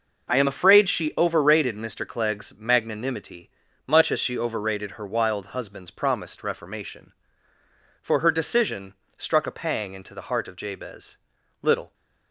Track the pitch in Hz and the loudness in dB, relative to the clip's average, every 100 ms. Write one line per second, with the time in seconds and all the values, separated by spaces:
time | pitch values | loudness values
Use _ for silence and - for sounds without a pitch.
0 | _ _ - 127 143 - 185 208 190 - | _ _ -2 2 2 4 8 8 6 -2
1 | 151 - 170 160 143 156 131 104 110 - | -2 2 2 4 6 6 4 -2 -8 -6
2 | 107 120 107 104 - 98 110 123 110 107 | -8 -2 -2 -2 -8 -10 2 2 2 -6
3 | 127 117 - 87 87 _ _ _ - 156 | -4 -6 -8 -18 -18 _ _ _ 4 4
4 | 156 127 - 123 120 110 107 104 101 - | 4 0 -2 -2 -2 -2 -2 -4 -6 -8
5 | 101 110 113 107 95 127 107 98 90 - | -4 0 0 0 -4 -8 -8 -12 -16 -4
6 | 139 117 90 - 104 95 90 107 - - | -2 -2 -6 -8 -6 -6 -8 -10 -10 -14
7 | 95 _ _ _ _ _ _ _ _ _ | -20 _ _ _ _ _ _ _ _ _
8 | - 147 165 156 151 240 180 107 98 _ | 0 2 4 2 0 0 0 -4 -10 _
9 | _ _ - - - - 165 123 98 95 | _ _ 0 0 0 -6 -4 -4 -4 -10
10 | 95 98 - 120 107 90 104 95 87 87 | -12 -14 -4 -4 -4 -8 -8 -8 -10 -12
11 | - - _ _ _ _ 147 113 82 _ | -16 -20 _ _ _ _ 2 2 0 _
12 | _ _ _ | _ _ _